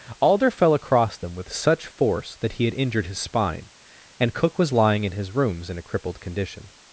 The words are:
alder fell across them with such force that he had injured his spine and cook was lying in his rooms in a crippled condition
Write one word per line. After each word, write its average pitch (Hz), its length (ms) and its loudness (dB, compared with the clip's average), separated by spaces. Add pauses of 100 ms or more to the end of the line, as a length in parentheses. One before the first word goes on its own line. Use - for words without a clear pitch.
(180)
alder 202 300 4
fell 165 240 4
across 120 420 2
them 87 200 -10
with 90 160 -12
such - 340 0
force - 520 -2
that 113 160 -4
he 120 120 0
had 117 80 -2
injured 113 360 -2
his 92 120 -8
spine 95 500 -2 (480)
and 120 160 0
cook - 240 -2
was 165 140 0
lying 107 320 4
in 98 80 -4
his 98 220 -8
rooms 92 360 -2
in 90 80 -8
a 85 60 -10
crippled - 380 -6
condition 92 500 -8 (220)